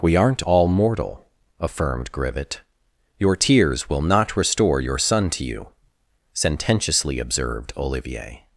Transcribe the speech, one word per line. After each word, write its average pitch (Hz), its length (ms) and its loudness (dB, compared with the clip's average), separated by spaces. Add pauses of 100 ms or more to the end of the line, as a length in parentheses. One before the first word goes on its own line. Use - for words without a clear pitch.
"We 85 140 4
aren't 123 260 2
all 87 300 4
mortal," 95 580 0 (320)
affirmed 65 540 -4
Grivet. 67 480 -6 (580)
"Your 95 160 2
tears 87 560 4
will 71 120 0
not 98 340 2
restore 90 440 2
your 65 180 -4
son 104 320 0
to - 140 -6
you," 57 240 -8 (640)
sententiously 76 880 -2
observed 60 580 -6
Olivier. 64 680 -8 (120)